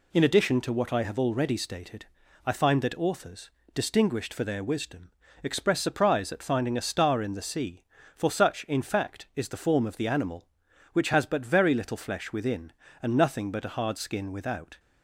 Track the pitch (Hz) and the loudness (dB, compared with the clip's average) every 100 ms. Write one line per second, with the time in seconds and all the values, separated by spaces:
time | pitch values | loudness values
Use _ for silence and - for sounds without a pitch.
0 | _ 175 151 190 - 127 127 120 120 120 | _ 4 6 6 4 0 0 -2 0 0
1 | 107 107 127 113 - 113 - 90 87 107 | 0 0 0 0 0 -2 -4 -10 -12 -16
2 | - _ _ _ - - 147 139 123 - | -18 _ _ _ -4 2 2 4 0 -2
3 | 170 180 92 92 - _ _ - - 220 | -2 -4 -12 -16 -20 _ _ -6 0 2
4 | 214 117 - - 107 101 98 151 - 87 | 2 0 -6 -6 -4 -4 -4 -4 -6 -14
5 | 90 _ _ - 135 - - 180 170 - | -20 _ _ -10 -8 -2 0 0 -2 2
6 | 202 120 95 - - 135 123 120 - - | 4 4 0 -8 0 0 2 -2 -2 2
7 | 156 127 104 98 - 160 110 90 _ _ | 2 2 -2 -6 -6 -6 -6 -8 _ _
8 | - _ 160 - 190 - - 139 - 202 | -20 _ -2 4 2 2 -4 -2 0 0
9 | - - - - - - 165 151 110 - | -2 -8 -10 -8 -6 -4 2 2 2 -2
10 | 110 143 98 85 _ _ _ _ _ 170 | -2 0 -2 -8 _ _ _ _ _ -2
11 | 165 156 120 151 117 175 185 127 95 110 | 2 2 2 -4 2 4 6 2 0 -8
12 | - 95 - 110 113 101 82 _ - - | -4 -6 -4 -4 -2 -4 -8 _ -20 -6
13 | 120 120 160 - 101 104 104 - 110 110 | 0 4 4 2 -4 -6 -6 -4 -4 -4
14 | - 104 98 98 127 101 82 - _ _ | -6 -6 -6 -6 -6 -8 -10 -20 _ _